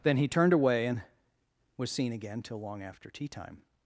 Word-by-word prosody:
Then 145 -3 +4
he 145 +2 +3
turned 170 +6 +5
away, 130 -7 +5
and 120 -4 -2 0.7
was 125 -1 -4
seen 130 -4 -1
again 110 0 -8
till 110 0 -10
long 105 -1 -9
after 95 -1 -14
tea 145 - -9
time. - - -15
120 Hz, 205 wpm, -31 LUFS, 110-140 Hz, 0.7 s, turned